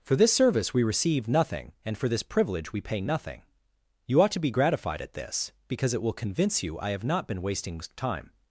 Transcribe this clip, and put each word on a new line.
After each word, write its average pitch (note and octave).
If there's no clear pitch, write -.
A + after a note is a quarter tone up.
For -
this G#3
service G3+
we B2
receive A#2
nothing, A2+
and G#2+
for B2+
this A2+
privilege G2
we G#2
pay G#2
nothing; G#2
you C3+
ought G#3
to -
be D3+
gratified B2+
at C2+
this, -
because B2
it A2+
will A2
convince A#2
you D#2+
I G2+
have G2
not D#3+
been F#2
wasting}' F2+
time. G#2